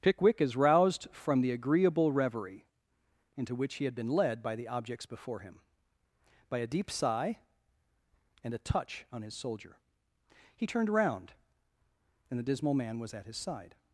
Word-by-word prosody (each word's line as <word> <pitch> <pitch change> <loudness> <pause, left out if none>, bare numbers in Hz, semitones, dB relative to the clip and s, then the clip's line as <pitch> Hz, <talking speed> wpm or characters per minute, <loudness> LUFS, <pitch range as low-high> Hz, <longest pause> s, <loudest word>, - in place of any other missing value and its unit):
Pickwick 195 +2 +5
is 135 -5 +2
roused 160 +6 +6
from 140 -4 +2
the 125 0 +2
agreeable 160 +6 +4
reverie 115 -9 -2 0.7
into 125 -2 -4
which 135 +2 -3
he 140 - -3
had 130 -2 -3
been 120 -1 -5
led 115 -3 +2
by 110 -1 -3
the 120 +1 -9
objects 120 0 -6
before - - -9
him, - - -18 0.9
by 125 - -2
a 120 -1 -2
deep 175 - -2
sigh, 205 - 0 1.0
and - - -6
a - - -4
touch - - -3
on 120 -2 -9
his 110 +1 -11
soldier. 115 -6 -8 0.8
He 225 - -2
turned 225 -1 0
round: 175 - +1 1.0
and 125 - -3
the - - -5
dismal 140 +2 0
man 115 -4 -1
was 115 -1 -8
at 105 -1 -11
his 115 0 -12
side. - - -7
130 Hz, 170 wpm, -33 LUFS, 115-160 Hz, 1.0 s, roused